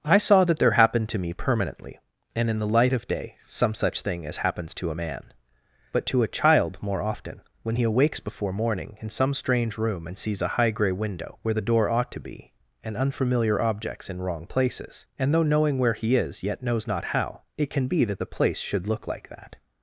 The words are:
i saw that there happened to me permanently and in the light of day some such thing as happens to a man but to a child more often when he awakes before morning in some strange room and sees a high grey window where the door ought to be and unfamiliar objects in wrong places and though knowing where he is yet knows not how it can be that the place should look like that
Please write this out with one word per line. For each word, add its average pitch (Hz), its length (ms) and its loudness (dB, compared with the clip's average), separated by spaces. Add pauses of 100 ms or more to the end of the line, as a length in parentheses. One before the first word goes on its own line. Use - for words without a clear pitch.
i 165 140 6
saw 196 280 8
that 170 120 2
there 123 140 6
happened 113 380 4
to 104 100 -4
me 87 120 -2
permanently - 680 -4 (360)
and 117 140 0
in 110 80 -2
the 107 100 -2
light 117 240 4
of 123 160 -2
day 78 280 -4 (100)
some 110 300 0
such - 260 -2
thing 87 240 -4
as 78 120 -4
happens - 360 -4
to 90 160 -4
a 78 60 -4
man 78 400 -6 (580)
but - 160 -2
to 127 160 2
a 104 60 0
child 110 520 4
more 98 200 -2
often 92 400 -6 (220)
when 113 140 -2
he 123 80 0
awakes 113 380 2
before 98 320 -6
morning 101 480 -4
in 113 80 -6
some 135 240 0
strange 120 460 0
room 101 280 -2
and 85 120 -6
sees 104 240 0
a 87 140 -2
high 117 140 4
grey 107 220 0
window 95 500 -6
where 110 120 -2
the 107 80 0
door 113 260 2
ought 117 240 -2
to - 80 -8
be 65 320 -14 (320)
and 110 120 -6
unfamiliar 123 640 0
objects 104 500 -4
in 90 100 -6
wrong 87 260 -4
places - 600 -2 (120)
and 139 140 0
though 165 100 4
knowing 151 360 2
where 123 160 2
he 110 200 0
is 82 280 0
yet 98 200 -4
knows 120 240 -2
not 95 200 -2
how - 340 -4 (160)
it 143 140 -2
can 131 180 -2
be 156 160 2
that 101 160 -2
the 95 80 -2
place 101 340 0
should 98 280 -2
look 110 180 -2
like - 240 -8
that - 280 -16 (240)